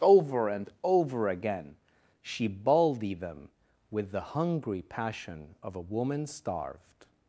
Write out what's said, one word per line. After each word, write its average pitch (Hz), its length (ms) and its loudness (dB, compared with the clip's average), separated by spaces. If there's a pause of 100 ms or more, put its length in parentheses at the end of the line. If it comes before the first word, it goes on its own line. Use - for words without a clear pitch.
Over 147 480 6
and 101 180 -4 (160)
over 151 440 2
again 92 480 -4 (480)
she - 240 -4
baldy 113 640 2
them 82 360 -10 (420)
with 104 200 -4
the 95 220 -6
hungry 143 500 -2
passion 90 800 -10
of 98 140 -10
a 90 60 -8
woman 127 440 -4
starved. - 800 -10 (220)